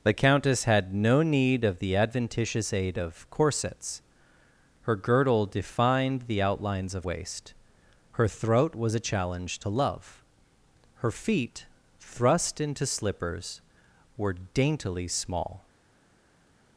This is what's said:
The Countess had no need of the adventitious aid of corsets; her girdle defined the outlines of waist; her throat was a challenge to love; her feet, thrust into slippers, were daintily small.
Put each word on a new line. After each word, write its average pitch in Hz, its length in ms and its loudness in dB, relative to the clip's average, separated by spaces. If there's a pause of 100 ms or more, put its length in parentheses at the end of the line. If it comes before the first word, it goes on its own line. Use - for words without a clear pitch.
The 110 100 4
Countess 135 500 2
had 98 320 2
no 113 260 4
need 131 420 2
of 98 140 2
the 95 180 0
adventitious 113 760 0
aid 92 240 -2
of 85 320 -8
corsets; - 720 -2 (840)
her 113 100 2
girdle 120 500 4
defined 127 800 0
the 110 180 0
outlines 98 540 0
of 92 100 -6
waist; - 520 -8 (580)
her 113 180 2
throat 117 480 2
was 113 180 0
a 113 100 -2
challenge 90 540 -4
to - 120 -6
love; 101 540 -4 (760)
her 117 120 -2
feet, - 560 -4 (340)
thrust - 600 0
into 143 240 -4
slippers, 87 720 -4 (580)
were 101 160 0
daintily 92 720 -2
small. - 540 -6 (1160)